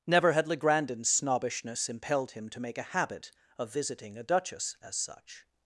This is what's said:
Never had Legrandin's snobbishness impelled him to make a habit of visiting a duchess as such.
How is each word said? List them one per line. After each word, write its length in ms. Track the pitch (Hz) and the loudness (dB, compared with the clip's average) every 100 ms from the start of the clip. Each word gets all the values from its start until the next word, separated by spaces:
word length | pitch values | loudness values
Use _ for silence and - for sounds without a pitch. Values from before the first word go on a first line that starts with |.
| - | 6
Never 240 | 175 170 | 6 8
had 160 | 151 156 | 4 2
Legrandin's 640 | 156 151 151 135 117 117 | 2 4 4 2 -2 0
snobbishness 760 | - 139 127 127 - 117 117 - | 2 2 2 0 -4 -8 -4 -4
impelled 440 | 117 - 147 131 | -6 0 0 0
him 180 | 113 110 | -8 -10
to 100 | 123 | -8
make 200 | 120 117 | -8 -8
a 120 | 120 | -2
habit 400 | 185 139 92 - _ _ - | 0 0 -4 -12 _ _ -8
of 140 | 113 | -4
visiting 460 | 147 139 123 107 104 | -2 -4 -6 -12 -14
a 60 | |
duchess 520 | 117 180 - - - - | 2 2 2 -8 -8 -8
as 160 | 113 - | -8 -6
such. 480 | - - - - _ _ | -6 -8 -18 -20 _ _